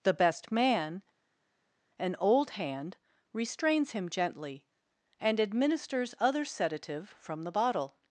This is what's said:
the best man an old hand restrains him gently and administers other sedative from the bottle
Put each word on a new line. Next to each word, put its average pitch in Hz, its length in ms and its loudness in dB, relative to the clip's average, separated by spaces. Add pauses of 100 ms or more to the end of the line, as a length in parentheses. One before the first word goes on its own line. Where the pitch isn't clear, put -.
the 190 120 4
best - 360 2
man 202 520 0 (960)
an 185 180 0
old 247 340 4
hand 151 440 -6 (360)
restrains 294 600 0
him 185 180 -4
gently 151 560 -4 (540)
and 220 200 0
administers 247 800 0
other 269 240 2
sedative 160 760 -4
from 160 240 -8
the 170 80 -6
bottle 202 400 0 (180)